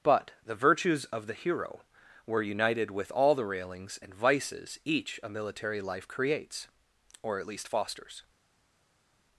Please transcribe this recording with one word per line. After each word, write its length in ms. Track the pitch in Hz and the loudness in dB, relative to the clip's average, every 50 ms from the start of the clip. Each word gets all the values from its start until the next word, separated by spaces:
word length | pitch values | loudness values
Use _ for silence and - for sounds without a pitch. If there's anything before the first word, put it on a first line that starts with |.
| _ | _
But 280 | 151 135 110 - - - _ _ | 6 6 6 4 -4 -20 _ _
the 120 | 113 113 | -10 -4
virtues 500 | 98 120 151 165 - - 180 160 139 123 | 4 6 6 6 6 4 0 0 0 -2
of 220 | - - 113 107 | -6 -6 -6 -6
the 60 | 107 107 | -8 -10
hero 480 | - - 175 175 123 87 - - - - _ _ - - - - - _ | -4 -2 -2 -2 -2 -4 -6 -8 -14 -18 _ _ -20 -20 -20 -20 -18 _
were 160 | - 110 113 | 0 0 0
united 500 | 107 104 101 101 113 113 117 117 110 101 | 0 0 2 2 2 2 4 2 -2 -2
with 200 | 98 101 95 - | -2 -6 -4 -2
all 240 | - 123 135 143 151 | 2 4 6 6 6
the 100 | 135 113 | 4 2
railings 540 | 98 98 92 92 92 92 92 95 98 - - | -2 -2 -4 -4 -6 -10 -12 -12 -12 -12 -14
and 120 | - 92 95 | -14 -16 -6
vices 680 | 98 110 131 143 143 - - - - - - - - _ | 4 4 4 4 4 0 -6 -10 -10 -12 -14 -16 -8 _
each 340 | 147 160 131 - - - - - | -2 -2 -2 -2 -4 -10 -10 -10
a 60 | 107 | -8
military 520 | 104 107 107 101 - - - 107 107 104 | -6 -6 -6 -6 -6 -4 -4 -4 -4 -2
life 260 | 98 95 92 95 - | -4 -4 -6 -6 -8
creates, 600 | - - - 131 139 151 120 80 - - - - - _ _ _ _ _ _ _ _ - _ | -10 -2 0 2 2 2 0 -2 -8 -12 -14 -14 -14 _ _ _ _ _ _ _ _ -20 _
or 180 | - 110 104 98 | -4 -4 -2 -2
at 80 | 85 | -4
least 220 | 98 104 92 - | -6 -8 -10 -6
fosters. 560 | - - 110 95 - - - - - - - - _ _ _ _ _ _ _ _ _ _ _ _ _ _ _ _ _ _ _ _ _ _ | -2 0 0 0 -2 -6 -12 -14 -16 -18 -20 -20 _ _ _ _ _ _ _ _ _ _ _ _ _ _ _ _ _ _ _ _ _ _